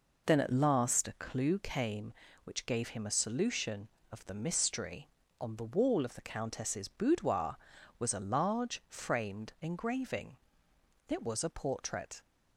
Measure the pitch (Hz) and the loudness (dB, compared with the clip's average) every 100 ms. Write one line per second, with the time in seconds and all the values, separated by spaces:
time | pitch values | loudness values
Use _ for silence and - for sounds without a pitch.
0 | _ _ - 151 - 127 147 131 123 - | _ _ 4 6 6 4 6 6 4 2
1 | - - - 127 139 196 - 147 117 104 | 0 -8 -4 0 2 2 0 -2 -2 -2
2 | 110 - - - - - - 117 117 117 | -8 -12 -20 -18 -10 -8 -2 -2 -2 -4
3 | 104 - 110 123 226 - - 104 104 _ | -2 0 0 0 0 0 -4 -6 -10 _
4 | _ 113 - 101 117 - - - 87 87 | _ -12 -8 -4 -2 0 0 0 -6 -8
5 | - _ _ _ 117 110 113 156 262 208 | -14 _ _ _ -8 -6 0 4 6 4
6 | 123 - - 110 113 - 110 - 98 - | 2 -4 -8 -4 -4 -4 -6 -6 -8 -2
7 | 127 349 160 95 80 - - - - _ | 2 4 4 2 0 -6 -16 -20 -20 _
8 | 120 98 98 127 185 226 240 - _ - | -2 -2 0 2 2 0 -2 -6 _ -10
9 | - 127 107 101 110 - 160 175 233 262 | 0 0 0 -6 -10 -8 -6 -4 -2 -4
10 | 262 110 - - _ _ _ _ _ _ | -2 -4 -6 -18 _ _ _ _ _ _
11 | - 381 123 110 170 - 143 131 - 104 | -4 -2 -2 -2 -2 -2 -4 -2 -4 -6
12 | - - _ _ _ | -6 -14 _ _ _